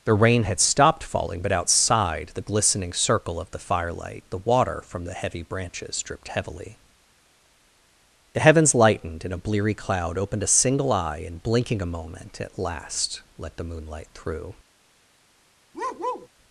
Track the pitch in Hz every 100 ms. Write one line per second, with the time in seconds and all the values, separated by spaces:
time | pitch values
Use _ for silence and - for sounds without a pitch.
0 | - 107 113 120 110 95 - - 143 156
1 | - - - 90 95 90 90 - - 117
2 | 90 76 80 - 110 104 - 104 87 -
3 | - 110 - 85 80 - - 90 85 87
4 | 87 - _ 92 110 127 98 - - -
5 | 87 95 95 90 85 92 90 - - -
6 | - - - 104 - 80 92 110 _ _
7 | _ _ _ _ _ _ _ _ _ _
8 | _ _ _ 120 131 156 156 123 113 101
9 | - 80 92 87 107 107 104 101 - 95
10 | 82 85 98 107 92 - 127 139 135 104
11 | 82 78 85 87 117 117 120 110 87 85
12 | 82 90 104 - - - 87 85 - -
13 | - - - - 82 - 85 82 78 78
14 | - - - 78 82 - _ _ _ _
15 | _ _ _ _ _ _ _ - 494 -
16 | 466 480 494 _ _